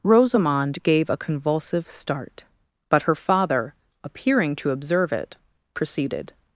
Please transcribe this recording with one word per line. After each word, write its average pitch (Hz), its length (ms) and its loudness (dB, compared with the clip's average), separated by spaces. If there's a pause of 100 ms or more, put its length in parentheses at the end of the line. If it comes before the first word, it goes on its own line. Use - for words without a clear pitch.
Rosamond 190 800 4
gave 160 260 2
a - 80 -2
convulsive 156 720 -4
start; - 580 -10 (440)
but 151 140 4
her 160 120 2
father, 156 600 0 (280)
appearing 202 520 0
to 143 160 -2
observe 151 420 -2
it, - 240 -8 (360)
proceeded. - 600 -4 (220)